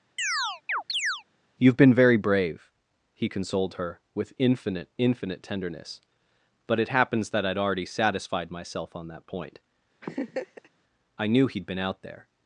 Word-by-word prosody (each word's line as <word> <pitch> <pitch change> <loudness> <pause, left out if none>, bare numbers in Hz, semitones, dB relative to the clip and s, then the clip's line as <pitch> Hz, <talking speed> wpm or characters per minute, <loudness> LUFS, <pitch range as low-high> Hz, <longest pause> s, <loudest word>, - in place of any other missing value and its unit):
"You've 125 -1 +8
been 135 -2 +10
very 125 -2 +7
brave," 100 -5 0 0.5
he 115 - -2
consoled 95 -2 -3
her, 85 -2 -7
with 105 - -5
infinite 125 -9 0
infinite 125 -7 -1
tenderness. 90 -10 -9 0.7
"But 115 -1 +1
it 115 - +1
happens 125 -5 +1
that 105 -2 0
I'd 95 0 -1
already 100 -2 -1
satisfied 95 -4 -2
myself 85 -1 -9
on 85 -1 -12
that 80 -1 -16
point. - - -11 1.6
I 110 -1 -2
knew 130 +4 +5
he'd 100 -7 -7
been 95 -1 -6
out 95 0 -4
there." - - -17
100 Hz, 135 wpm, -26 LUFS, 90-115 Hz, 1.6 s, been